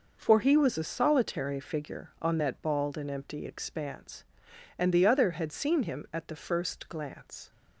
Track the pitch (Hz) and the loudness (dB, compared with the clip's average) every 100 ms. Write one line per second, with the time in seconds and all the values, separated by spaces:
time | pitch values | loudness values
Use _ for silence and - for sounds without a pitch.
0 | _ _ - 220 240 294 277 - 160 - | _ _ 4 6 8 6 6 2 -6 0
1 | 269 302 - - 139 139 - 151 147 - | 2 2 0 -2 -4 -4 -4 -6 -4 -10
2 | 160 _ 165 165 147 160 156 147 147 147 | -12 _ -2 0 0 -2 -2 0 -2 -4
3 | 143 139 139 151 147 - - - 147 131 | -6 -6 -6 -8 -8 -10 -10 -6 -6 -8
4 | - - _ _ - - - - 185 175 | -14 -20 _ _ -20 -20 -18 -2 2 6
5 | 185 262 208 151 156 - 285 330 180 135 | 6 4 2 0 -6 -4 0 0 0 -6
6 | - 165 - 156 - 170 175 - - 160 | -6 -8 -8 -12 -2 -2 -2 -8 -10 -8
7 | 143 - - - - _ _ _ | -8 -10 -16 -18 -18 _ _ _